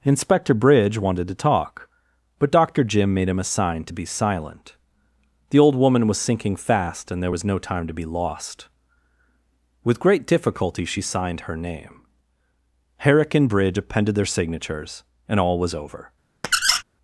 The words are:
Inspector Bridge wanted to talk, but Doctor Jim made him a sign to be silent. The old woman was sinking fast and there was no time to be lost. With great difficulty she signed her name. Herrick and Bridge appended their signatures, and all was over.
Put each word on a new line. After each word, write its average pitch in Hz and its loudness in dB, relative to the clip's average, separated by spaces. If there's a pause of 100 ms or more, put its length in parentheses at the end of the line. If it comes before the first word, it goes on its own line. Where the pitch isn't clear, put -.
Inspector 143 2
Bridge 110 4
wanted 92 -2
to 92 -8
talk, 104 -2 (520)
but 143 0
Doctor 165 2
Jim 101 2
made 95 0
him 92 -2
a 92 -4
sign 85 -2
to 87 -12
be 87 -8
silent. 85 -6 (720)
The 139 4
old 147 6
woman 127 4
was 104 0
sinking 107 -2
fast 92 -4
and 90 -6
there 90 -2
was 87 -4
no 98 -2
time 87 -6
to 82 -10
be 82 -8
lost. 82 -8 (1160)
With 120 2
great 180 2
difficulty 98 -2
she - -6
signed 90 -4
her 82 -10
name. 82 -10 (960)
Herrick 147 2
and 147 4
Bridge 98 2
appended 104 -2
their 101 2
signatures, 80 -6 (240)
and 107 0
all 90 2
was 85 -2
over. - -14 (920)